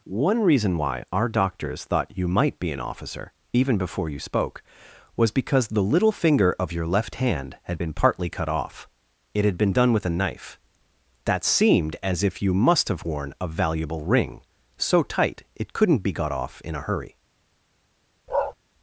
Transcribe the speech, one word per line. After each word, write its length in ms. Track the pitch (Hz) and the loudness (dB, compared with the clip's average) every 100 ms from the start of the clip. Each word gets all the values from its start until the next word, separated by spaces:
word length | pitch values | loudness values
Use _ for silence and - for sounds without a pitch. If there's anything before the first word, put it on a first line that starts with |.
One 380 | - 98 156 233 | -6 -2 0 2
reason 380 | 202 139 101 85 | 4 4 2 0
why 240 | 71 64 - | -2 -4 -4
our 180 | 95 113 | -2 0
doctors 540 | 107 95 - 71 69 | 0 0 -2 -6 -6
thought 340 | - 85 71 92 | -2 -2 -2 -2
you 100 | 87 | 0
might 320 | 95 143 - | 2 0 -2
be 120 | 87 | -6
an 80 | 69 | -4
officer, 540 | 58 - 67 - 50 _ _ | -8 -10 -10 -12 -14 _ _
even 240 | 123 131 104 | 0 2 0
before 320 | 92 - 82 | 0 -2 -4
you 80 | 71 | -6
spoke, 460 | - 117 71 - _ - - - _ | -4 -4 -4 -6 _ -20 -20 -20 _
was 140 | - 117 | 0 0
because 380 | - - 135 113 | 0 0 0 2
the 160 | 107 | 0
little 280 | 98 156 220 | 2 2 2
finger 440 | 208 165 139 90 - | 2 2 4 4 2
of 140 | 87 | -4
your 160 | 82 82 | -4 0
left 280 | 95 - | -2 -2
hand 420 | - 127 76 67 - | -4 -2 -2 -6 -12
had 160 | - 85 | -8 -4
been 160 | 82 | -4
partly 360 | 80 131 - 87 | 2 2 2 -6
cut 180 | - 78 | -4 -2
off. 400 | 78 - - - _ _ _ _ | -2 -4 -10 -20 _ _ _ _
It 100 | 104 | 0
had 140 | 104 90 | 0 2
been 160 | 101 | 2
done 180 | 95 123 | 4 4
with 140 | 113 | 2
a 100 | 92 | 2
knife. 420 | 85 95 - - - _ _ _ _ _ _ | 0 -2 -4 -16 -20 _ _ _ _ _ _
That 180 | - 92 | -2 -2
seemed 540 | - - 220 123 78 76 | 0 2 4 4 2 -4
as 220 | 95 87 | -4 0
if 180 | 98 - | 0 0
you 120 | 98 | 0
must 340 | 92 127 170 - | 4 4 2 0
have 160 | 85 | -4
worn 300 | 85 76 139 - | -2 -4 -6 -6
a 60 | 90 | -6
valuable 580 | 80 85 80 78 80 | -2 -2 0 -4 -4
ring, 360 | 78 123 78 55 _ _ _ _ | 0 0 0 -8 _ _ _ _
so 260 | - 175 | 0 0
tight 400 | - - 117 - _ - | 0 0 -2 -2 _ -10
it 160 | - | -8
couldn't 260 | - 202 127 | 0 2 4
be 140 | 95 | 2
got 180 | 82 76 | -2 -2
off 300 | 67 65 - | -2 -6 -10
in 120 | - | -8
a 60 | 78 | -8
hurry." 360 | 87 90 60 _ _ _ _ _ _ _ _ _ _ _ _ - - - _ _ | -4 -4 -6 _ _ _ _ _ _ _ _ _ _ _ _ -2 -2 -8 _ _